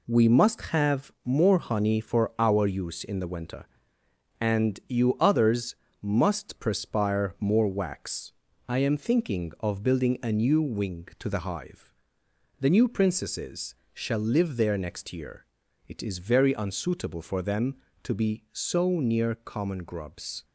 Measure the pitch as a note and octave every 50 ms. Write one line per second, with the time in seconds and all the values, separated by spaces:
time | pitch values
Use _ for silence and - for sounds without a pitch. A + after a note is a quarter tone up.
0 | _ - A#2 A#2+ A#2 A2+ A#2 C3+ F#3 A3+ - - - - - D#3+ D3 D3 C#3+ C3+
1 | - - _ _ _ - B2+ D3 E3 G3 G3 E3 - - A#2 G#2 G#2 G#2+ A2 A2
2 | G#2+ - - A#2 A2+ - - - A2+ A2+ G#2 G#2+ G#2 G2+ F#2 F#2+ F2+ E2+ - -
3 | - - G2+ F#2+ F#2 E2+ F2+ E2+ E2 D#2+ - C#2+ D2+ _ _ _ _ _ _ _
4 | _ _ _ _ _ _ _ _ A#2 A2+ A2+ A2 A2 A2 F#2+ - _ _ B2 A#2+
5 | B2 B2 B2 - D#3 G3 F#3+ C3 A2 A2 A#2 A#2+ - - - _ _ _ _ _
6 | - G2+ G2+ A2+ D3+ G3+ G#3 - - - - _ - A#2+ G2+ - - _ - G#2+
7 | G#2 G2+ G2+ G2+ G2+ F#2+ F#2 _ G#2 G2+ G#2+ A2 A2 G2+ F#2+ G2 F2+ D2+ C2+ -
8 | _ - - - - - _ _ _ _ _ _ _ - A#2+ C3 C#3 C#3 D3 C#3+
9 | - - B3 B3 A#3 - G#2 F2+ E2+ E2 - _ - G#2+ G2+ G2 G#2 B2+ C3 B2+
10 | B2+ B2 B2+ - - A2+ G#2+ G#2+ A2+ C3 D3+ D#3 D#3 C#3+ A2+ G2+ G2+ F#2+ F2 E2
11 | E2+ - - _ - G2+ F#2+ F#2 E2 F#2+ F2 D#2 B1 - - _ _ _ _ _
12 | _ _ _ _ _ _ _ _ _ _ _ _ C3 C#3 E3+ G#3+ B3 A#3+ - -
13 | F#3+ F#3+ F3+ - - - - - D2 C2 C2+ - - - - _ _ _ _ -
14 | - - A2+ G#2+ G#2+ A2 A#2+ D#3 F3+ E3 C3+ A#2 A2 G#2+ G#2 G2 F#2 F2 - -
15 | - - - E2 D2 B1+ - - _ _ _ _ _ _ _ _ _ - F2 -
16 | - A2 F#2 F2+ F2 G2+ A#2+ C3 C#3 C3+ C3+ A#2 G#2 G2+ - - - F3+ F3 -
17 | - F2+ E2 E2 - - G2 F#2 E2+ G2 G2+ G#2+ A#2 C3+ C3+ - _ _ _ _
18 | _ - A2 G2 A2+ A2 G#2+ - _ _ _ - - - - F3 F3+ F#3 F#3 E3+
19 | C3+ A#2 A2+ A2+ A2+ A2+ A2+ _ _ - - A2 G2+ G2 F#2+ F#2 F2 - F2+ E2+
20 | D2+ D2+ - - - - - - - _